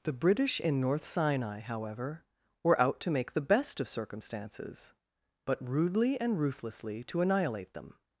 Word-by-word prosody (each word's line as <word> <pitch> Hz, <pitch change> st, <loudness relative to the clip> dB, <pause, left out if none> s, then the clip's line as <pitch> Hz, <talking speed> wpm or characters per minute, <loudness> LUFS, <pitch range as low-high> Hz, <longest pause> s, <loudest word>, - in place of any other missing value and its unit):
The 155 Hz, -, -1 dB
British 200 Hz, -, +3 dB
in 145 Hz, -5 st, +1 dB
North 135 Hz, +4 st, +1 dB
Sinai, 135 Hz, -, 0 dB
however, 115 Hz, +6 st, -7 dB, 0.4 s
were 170 Hz, 0 st, +6 dB
out 125 Hz, +2 st, +4 dB
to 175 Hz, -, -1 dB
make 130 Hz, -5 st, -1 dB
the 155 Hz, -, +1 dB
best 210 Hz, -, +2 dB
of 135 Hz, -, -2 dB
circumstances, 110 Hz, 0 st, -8 dB, 0.5 s
but 130 Hz, -, -2 dB
rudely 190 Hz, -, +2 dB
and 235 Hz, -5 st, 0 dB
ruthlessly 115 Hz, -6 st, -4 dB
to 170 Hz, +7 st, -2 dB
annihilate 175 Hz, -, +1 dB
them. -, -, -14 dB
140 Hz, 155 wpm, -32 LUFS, 115-175 Hz, 0.5 s, were